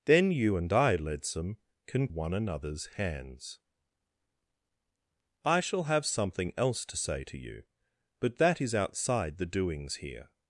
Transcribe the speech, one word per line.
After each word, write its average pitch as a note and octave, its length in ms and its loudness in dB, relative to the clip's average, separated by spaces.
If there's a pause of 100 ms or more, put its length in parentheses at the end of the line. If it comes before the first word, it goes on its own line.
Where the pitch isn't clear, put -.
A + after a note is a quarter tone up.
Then F3+ 260 8
you A2 260 4
and E2+ 160 0
I, A#2 240 6
Ledsam, D#2 600 -4 (280)
can C3 220 0
one D#2+ 260 -4
another's D#2 540 -4 (100)
hands. C2+ 640 -8 (1900)
I E3+ 160 4
shall F3+ 240 -2
have D3+ 200 2
something F#2 520 -2
else B2 300 0
to - 100 -10
say C#2 280 -4
to - 120 -12
you, A1+ 260 -12 (560)
but A#2+ 200 -2
that E3 220 4
is A#2+ 140 -2
outside G2 640 -2
the F2 100 -4
doings E2 500 -2
here." B1+ 340 -12 (180)